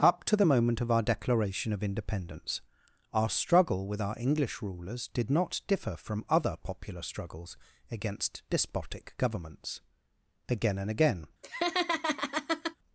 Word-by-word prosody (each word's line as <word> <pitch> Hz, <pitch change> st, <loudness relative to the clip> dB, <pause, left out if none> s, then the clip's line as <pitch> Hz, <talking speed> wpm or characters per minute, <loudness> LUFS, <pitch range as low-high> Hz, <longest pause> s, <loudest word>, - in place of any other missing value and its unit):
Up 175 Hz, 0 st, +6 dB
to 215 Hz, -, +4 dB
the 200 Hz, -3 st, +6 dB
moment 120 Hz, -5 st, +5 dB
of 120 Hz, -1 st, -1 dB
our 115 Hz, 0 st, +5 dB
declaration 110 Hz, -2 st, +1 dB
of 105 Hz, 0 st, -4 dB
independence, 100 Hz, -5 st, -3 dB, 0.5 s
our 110 Hz, 0 st, +3 dB
struggle 165 Hz, -, +4 dB
with 105 Hz, +1 st, -4 dB
our 105 Hz, +1 st, -2 dB
English 135 Hz, 0 st, 0 dB
rulers 105 Hz, +5 st, -6 dB
did 120 Hz, 0 st, -2 dB
not 170 Hz, +5 st, +2 dB
differ 195 Hz, -1 st, 0 dB
from 105 Hz, 0 st, -5 dB
other -, -, +3 dB
popular -, -, -8 dB
struggles 85 Hz, +2 st, -8 dB, 0.3 s
against 105 Hz, -2 st, -2 dB
despotic -, -, -2 dB
governments. 80 Hz, -3 st, -3 dB, 0.7 s
Again 110 Hz, -4 st, +1 dB
and 100 Hz, +2 st, -3 dB
again 105 Hz, -, +3 dB
110 Hz, 130 wpm, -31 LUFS, 100-125 Hz, 0.7 s, Up